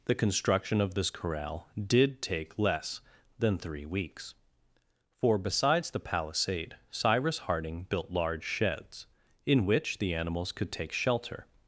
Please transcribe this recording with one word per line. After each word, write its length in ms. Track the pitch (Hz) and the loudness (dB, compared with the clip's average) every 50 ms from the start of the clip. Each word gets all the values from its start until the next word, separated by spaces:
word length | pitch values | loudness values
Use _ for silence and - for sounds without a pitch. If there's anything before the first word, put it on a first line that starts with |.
| _ | _
The 100 | - 123 | 0 0
construction 640 | - 117 104 92 - - - 95 98 - - 110 107 | 2 2 2 2 2 2 4 2 2 2 2 2 2
of 140 | 101 95 92 | 2 2 0
this 140 | 101 92 - | 0 -2 -2
corral 580 | - - - 87 78 76 76 76 78 87 - - - 107 | -4 -4 -4 -4 -2 -2 -4 -6 -6 -8 -10 -10 -8 -8
did 420 | 101 98 - 123 135 139 131 - | -2 4 6 6 6 4 2 -6
take 360 | - - 120 - 78 - - | -6 -4 -4 -4 -4 -6 -2
less 440 | - 104 98 82 76 - - - - - - - _ _ _ _ | 0 2 2 2 0 -4 -8 -10 -10 -14 -20 -20 _ _ _ _
than 200 | - 117 110 98 | 0 0 0 0
three 280 | 85 - 85 78 73 73 | 0 -4 -6 -8 -8 -6
weeks, 480 | 76 87 101 90 78 _ - - - - _ _ _ _ _ _ _ _ _ _ _ _ _ _ _ _ _ | -4 -2 -2 -4 -4 _ -14 -16 -16 -18 _ _ _ _ _ _ _ _ _ _ _ _ _ _ _ _ _
for 180 | - 120 110 | 4 4 4
besides 540 | 101 92 101 - - - 139 156 175 165 - | 4 2 -2 0 2 2 4 2 2 0 -4
the 80 | - - | -8 -8
palisade, 760 | - - 95 85 80 78 78 - - - 95 82 80 - - - _ _ | -4 -2 -2 -2 -2 -2 -2 -2 -2 0 -2 -4 -4 -8 -12 -20 _ _
Cyrus 500 | - - - 113 110 127 135 160 156 - | -8 0 2 4 4 4 2 0 -4 -4
Harding 440 | - - 87 82 80 80 82 85 92 | -2 -2 -2 0 0 -4 -6 -6 -4
built 260 | - 101 87 - - | -2 -2 -2 -2 -2
large 360 | 90 87 82 82 82 80 - | 0 0 0 0 -2 -4 -6
sheds, 640 | - - - 110 95 76 - - - - - - _ _ _ _ _ _ _ _ | -8 -2 0 0 0 0 -4 -10 -16 -16 -16 -16 _ _ _ _ _ _ _ _
in 200 | 143 143 127 98 | 4 4 4 6
which 340 | 92 107 147 - - - - | 4 2 2 2 -2 -4 -2
the 160 | 107 92 85 | -2 0 0
animals 380 | 82 82 82 85 85 90 - - | 0 -2 -2 -2 -2 -4 -4 -4
could 180 | - 104 92 | -6 -4 -4
take 220 | - - 85 80 - | -4 -6 -6 -6 -4
shelter. 540 | - - 127 123 117 - - - - - _ _ _ _ | -2 0 2 0 0 -2 -6 -12 -12 -14 _ _ _ _